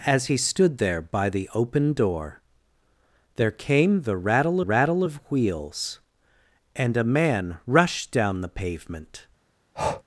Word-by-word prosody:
As 135 Hz, -3 st, +2 dB
he 140 Hz, -1 st, +1 dB
stood 130 Hz, +5 st, +2 dB
there 90 Hz, -5 st, 0 dB
by 100 Hz, +5 st, -2 dB
the 95 Hz, -1 st, -5 dB
open 145 Hz, +6 st, +1 dB
door, 85 Hz, -, -2 dB, 0.9 s
there 110 Hz, -2 st, +1 dB
came 165 Hz, -, +2 dB
the 105 Hz, -7 st, -2 dB
rattle 140 Hz, -, +2 dB
rattle 165 Hz, +5 st, +2 dB
of 150 Hz, -5 st, -4 dB
wheels, 95 Hz, -, -3 dB, 0.8 s
and 120 Hz, -2 st, -1 dB
a 115 Hz, -, +2 dB
man 120 Hz, -, +1 dB
rushed 170 Hz, +7 st, +3 dB
down 100 Hz, -7 st, 0 dB
the 90 Hz, -, -7 dB
pavement. 85 Hz, -3 st, -10 dB
120 Hz, 130 wpm, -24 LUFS, 95-145 Hz, 0.9 s, rushed